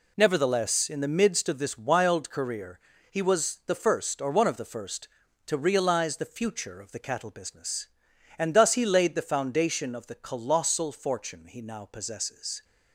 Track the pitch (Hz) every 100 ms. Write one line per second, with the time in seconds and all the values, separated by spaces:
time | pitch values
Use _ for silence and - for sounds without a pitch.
0 | _ - 208 180 135 123 107 - - 151
1 | 143 160 202 175 - 135 139 - 110 170
2 | 180 170 - - 127 110 90 92 _ _
3 | _ 196 190 185 151 - - 180 226 127
4 | - - 139 165 214 120 110 113 95 -
5 | - _ _ _ - 147 160 196 185 170
6 | 165 135 - - 233 - 101 90 98 120
7 | - 123 110 101 95 85 - - - _
8 | _ _ _ - 165 156 226 - 226 185
9 | 175 151 - 147 135 131 165 - 135 120
10 | - 117 - 127 117 160 156 - 156 -
11 | 147 123 - - - 123 110 110 101 113
12 | 101 104 - - - - _ _ _